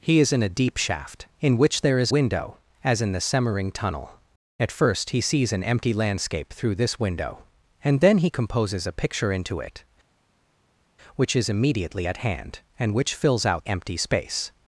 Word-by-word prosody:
"He 160 -2 +5
is 145 -1 +5
in 130 - +3
a 105 - +1
deep 125 +8 -1
shaft, - - -3
in 130 -6 +3
which 150 +2 +4
there 135 -4 +4
is 125 -1 +2
window, 140 -3 0 0.2
as 120 -3 +2
in 105 -4 -1
the 90 - -4
Semmering 105 -8 0
Tunnel. - - -5 0.5
At - - 0
first - - +1
he 125 - 0
sees 130 -4 +2
an 95 -4 -2
empty 120 +1 0
landscape 105 -3 -2
through 110 -4 -2
this 120 +3 -1
window, 95 -7 -4 0.4
and 140 -1 +3
then 195 +6 +7
he 180 +1 +3
composes 110 - -2
a - - -5
picture 100 - -2
into 90 -2 -4
it, - - -13 1.3
which 130 0 +1
is 120 -3 +2
immediately 100 - -1
at 90 - -3
hand - - -5 0.2
and 110 -4 -1
which 135 +4 +1
fills 130 -9 +2
out 85 +2 0
empty 90 -3 -5
space. - - -1
115 Hz, 185 wpm, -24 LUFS, 100-135 Hz, 1.3 s, then